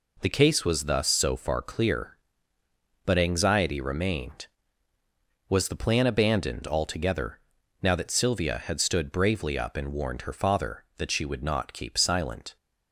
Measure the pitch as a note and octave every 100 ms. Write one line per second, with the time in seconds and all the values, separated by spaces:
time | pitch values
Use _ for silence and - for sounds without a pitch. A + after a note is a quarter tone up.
0 | _ - G2 - D3+ D#3 F2 D2+ D2 C2+
1 | - - D2+ B1+ - B1 - - A2+ B1
2 | - _ _ _ _ _ _ _ _ _
3 | - F2+ F2 F2 G2 G#2 E2 C#2+ C2+ C#2+
4 | F#2+ D#2 C2 - - _ _ _ _ _
5 | _ _ _ _ _ F#2+ - F2+ - A#2
6 | B2+ A2 G#2+ G#2+ C2 A#1+ - D#2 D2+ D#2+
7 | F2+ F2+ A#1 - _ _ _ _ F#2+ F2
8 | - - B2 A2+ D#2 A1+ - D#2 - F2+
9 | C#2+ F2+ G2 A2 D#2 C2+ A#1 D2+ C#2 C#2+
10 | C2+ B1 - - G2 G2 A#1 A1 _ -
11 | D#2+ - D2 C2+ D2+ C#2+ - - A#1 -
12 | - F2+ C#2 A1+ - - _ _ _